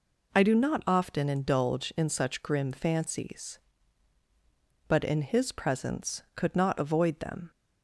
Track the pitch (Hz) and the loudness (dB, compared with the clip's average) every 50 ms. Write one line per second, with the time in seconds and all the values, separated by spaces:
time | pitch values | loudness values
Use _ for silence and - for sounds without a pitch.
0 | _ _ _ _ _ _ _ 196 196 208 226 226 262 302 311 - - - 185 180 | _ _ _ _ _ _ _ 4 6 6 6 4 4 2 0 -2 0 2 2 2
1 | 180 - - 151 143 143 143 139 135 147 139 131 127 123 127 127 - - - - | 2 0 -2 -2 0 0 0 0 2 2 2 2 2 0 0 -2 -6 -6 -2 -2
2 | 160 151 - - 139 127 - - - - 151 143 139 131 131 - - 165 160 160 | 0 0 0 -2 -2 -2 -2 -8 -4 -2 0 0 0 -2 -4 -2 -2 0 0 0
3 | 160 - - - - - - - - - - - _ _ _ _ _ _ _ _ | -2 -4 -6 -8 -8 -10 -12 -14 -14 -16 -16 -18 _ _ _ _ _ _ _ _
4 | _ _ _ _ _ _ _ _ _ _ _ _ _ _ _ _ _ _ 156 151 | _ _ _ _ _ _ _ _ _ _ _ _ _ _ _ _ _ _ 2 2
5 | - - 151 151 143 - - 240 262 - - - - 151 131 - - 127 120 - | 2 2 0 0 0 0 0 0 0 0 -8 -4 -2 -2 -2 -2 -4 -6 -6 -6
6 | - - - - _ _ _ - - 165 - 180 185 190 - - 147 147 156 160 | -6 -8 -10 -10 _ _ _ -4 -4 0 2 2 0 0 0 -4 -2 0 2 2
7 | 175 170 156 _ - - - - 170 165 _ _ _ _ _ _ | 2 0 0 _ -8 -10 -8 -10 -12 -16 _ _ _ _ _ _